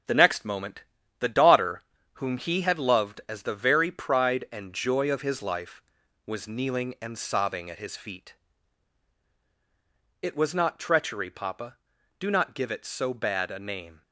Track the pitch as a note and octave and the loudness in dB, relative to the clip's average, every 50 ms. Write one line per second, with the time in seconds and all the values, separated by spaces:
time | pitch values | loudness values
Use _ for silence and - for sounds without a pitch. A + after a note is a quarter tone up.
0 | _ - A#2 C3+ E3+ F3+ - - - G#2+ G2+ G2 F#2+ G2+ F#2+ - - _ _ _ | _ 0 6 6 6 6 6 -2 -6 -6 -6 -6 -6 -8 -10 -14 -20 _ _ _
1 | _ _ _ _ B2 A#2 G#2+ C#3 D3 E3+ D#3 A#2 F#2 F2 F2+ - _ _ _ _ | _ _ _ _ -4 0 4 8 10 10 10 8 6 -2 -4 -8 _ _ _ _
2 | _ _ _ - C#3 C3 B2+ B2 - E3+ E3+ F#3 F3 F#3 F3+ D#3 C#3 B2 B2 A2+ | _ _ _ -6 -4 -4 -4 -4 -2 -2 -2 0 0 0 -2 0 2 4 4 4
3 | G#2 G#2 G#2+ - - - A2 G#2 - A#2+ G#2+ G2+ A2 B2+ C#3+ D#3 D#3+ F3+ F3 - | 2 -2 -8 -16 -12 -12 -12 -8 -6 -6 -6 0 2 4 4 4 2 0 -4 -10
4 | - - C#3 B2+ B2+ B2+ B2+ B2+ - - - G#2+ G2 F#2+ F2+ - - B2+ B2+ C3+ | -2 0 2 2 4 2 0 0 -4 -8 -10 -12 -10 -8 -8 -4 0 0 0 2
5 | C#3 D3 C#3+ B2+ C#3+ C#3 C3+ C3 G#2 G2 F2+ F2 F2 - - - _ _ _ _ | 2 0 -2 -2 -2 -4 -4 -4 -4 -4 -4 -4 -6 -10 -18 -20 _ _ _ _
6 | _ _ _ _ _ - A2 G#2 - G#2+ A2 A#2+ C3 C3 B2+ B2 B2 B2+ B2 _ | _ _ _ _ _ -6 -6 -6 -6 -8 -6 -4 -4 -2 -2 -2 -4 -6 -8 _
7 | A2+ A2+ A#2 - - - - G#2 G2 G2 F#2+ F2+ E2+ F2 E2+ - G#2+ F#2+ - - | -10 -10 -10 -10 -8 -2 0 0 0 0 -4 -6 -8 -10 -10 -10 -10 -12 -12 -12
8 | - A2 F#2+ F2+ _ - - _ _ _ _ _ _ _ _ _ _ _ _ _ | -12 -14 -14 -14 _ -20 -20 _ _ _ _ _ _ _ _ _ _ _ _ _
9 | _ _ _ _ _ _ _ _ _ _ _ _ _ _ _ _ _ _ _ _ | _ _ _ _ _ _ _ _ _ _ _ _ _ _ _ _ _ _ _ _
10 | _ _ _ _ - F3+ - D3 D#3 - E3+ F3+ E3+ D#3+ - - - - E3+ D#3 | _ _ _ _ -8 -6 0 0 0 0 2 0 0 -2 -2 -6 0 2 2 2
11 | - - A#2 G#2 F#2+ F2+ _ - G2+ F#2+ F#2 - A#2+ A#2+ - _ _ _ _ _ | 2 0 -6 -6 -6 -8 _ -8 -8 -8 -6 -8 -12 -14 -14 _ _ _ _ _
12 | _ _ _ _ F#3 G3+ G3+ F#3+ E3 - - - B2+ A2 A2 - - - - - | _ _ _ _ -4 0 2 2 0 0 -2 -4 -2 -2 -4 -6 -6 -12 -6 -4
13 | C3+ B2+ B2+ A2+ A2+ G#2 G2 F#2+ F#2 F2+ G2 G2 G2+ G2+ G2+ F#2 E2+ E2 E2 D#2+ | -4 -4 -2 -2 -2 -2 0 -2 -2 -4 -6 -10 -8 -8 -8 -8 -10 -14 -20 -20
14 | _ _ | _ _